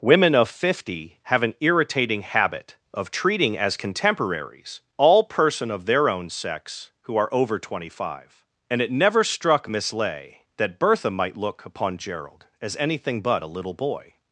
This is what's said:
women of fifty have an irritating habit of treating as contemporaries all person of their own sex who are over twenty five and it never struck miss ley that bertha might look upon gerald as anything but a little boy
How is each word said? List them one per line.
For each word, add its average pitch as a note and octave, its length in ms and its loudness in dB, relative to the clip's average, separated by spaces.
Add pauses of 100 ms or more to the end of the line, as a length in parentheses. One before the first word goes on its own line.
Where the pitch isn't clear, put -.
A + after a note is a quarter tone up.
women E3 300 8
of A#2+ 160 6
fifty F#2 760 -6
have B2 180 2
an A2+ 160 -2
irritating C#3 640 0
habit F2+ 520 -2 (160)
of G2 200 -8
treating F3 440 0
as G2+ 220 -2
contemporaries F#2 1040 -4 (160)
all F3 260 8
person D3+ 460 0
of F#2+ 160 -6
their C3 240 2
own F2+ 220 -4
sex - 580 -10 (120)
who A2+ 160 -4
are G#2+ 140 2
over B2 280 0
twenty F2 280 -10
five D2+ 540 -10 (260)
and B2 140 0
it A#2 100 -2
never G#3 320 4
struck - 460 0
miss G#2+ 240 -4
ley E2 460 -6 (160)
that F#2+ 240 -4
bertha G#3 300 2
might F#2 260 -2
look G#2 300 -6
upon F#2+ 320 -4
gerald E2 480 -10 (160)
as G#2 160 -8
anything C#3+ 420 -2
but G2 240 0
a D#2+ 60 -10
little F2+ 260 -8
boy A2+ 400 -6 (180)